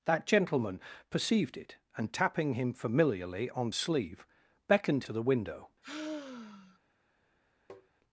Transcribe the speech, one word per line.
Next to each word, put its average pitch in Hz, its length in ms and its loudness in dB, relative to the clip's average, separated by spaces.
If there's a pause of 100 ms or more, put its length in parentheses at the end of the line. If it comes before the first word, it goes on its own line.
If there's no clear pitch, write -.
That 160 200 2
gentleman 123 540 2 (320)
perceived 185 460 2
it, - 180 -14 (200)
and 113 160 -4
tapping 160 440 0
him 123 180 -2
familiarly 110 760 0
on 120 200 -2
sleeve, 131 540 -2 (400)
beckoned 165 380 4
to - 100 -10
the 113 100 -2
window. 110 480 0 (2500)